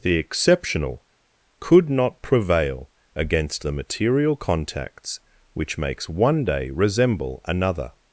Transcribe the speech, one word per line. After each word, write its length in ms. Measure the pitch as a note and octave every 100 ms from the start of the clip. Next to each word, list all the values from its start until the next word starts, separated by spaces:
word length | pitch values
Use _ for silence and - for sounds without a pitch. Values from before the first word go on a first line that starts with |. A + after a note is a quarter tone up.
The 160 | F#2 E2+
exceptional 840 | - - - F3 - - C#2 B1 _ _ _ _ _ _
could 300 | - F3 D#3+
not 320 | C3+ B2+ -
prevail 680 | - B2+ F2+ E2 C#2+ C2 C2+ _ _
against 500 | - D#2 E2 D2+ -
the 80 | D2+
material 640 | C#2+ - - A2 C3+ D3+
contacts 840 | D3 - E2 D2 D2 C2 - - - _ _ _
which 240 | - D#2 -
makes 300 | D2 C2+ -
one 380 | D#2+ B2 D#3+
day 240 | G#2+ C#2+ C2
resemble 720 | C#2 G#2 G2 B2 G2 C2+ C2
another. 460 | - F2+ F#2 E2 B1 _ _